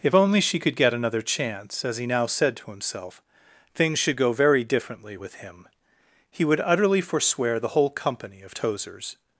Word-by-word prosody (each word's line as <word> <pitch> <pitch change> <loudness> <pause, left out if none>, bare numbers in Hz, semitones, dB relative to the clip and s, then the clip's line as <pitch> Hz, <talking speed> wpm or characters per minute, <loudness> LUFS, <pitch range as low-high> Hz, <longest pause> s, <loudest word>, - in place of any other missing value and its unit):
If - - +2
only 200 +2 +6
she 180 -2 +1
could 160 -2 -1
get 120 - +4
another 115 -1 -2
chance, 105 -1 -4
as 120 -2 -4
he 120 - -6
now 120 -1 0
said 115 +1 0
to 110 - -15
himself, 90 -2 -8 0.5
things 160 -2 +1
should 155 -4 +1
go 130 -2 +2
very 140 +1 +4
differently 115 - -5
with - - -14
him. - - -18 0.6
He 165 - -2
would 155 0 +2
utterly 195 +2 +3
forswear 130 -9 0
the - - -4
whole 145 -2 +2
company 120 -9 -7
of 95 - -19
Tozers. 100 -4 -6
125 Hz, 185 wpm, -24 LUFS, 115-160 Hz, 0.6 s, only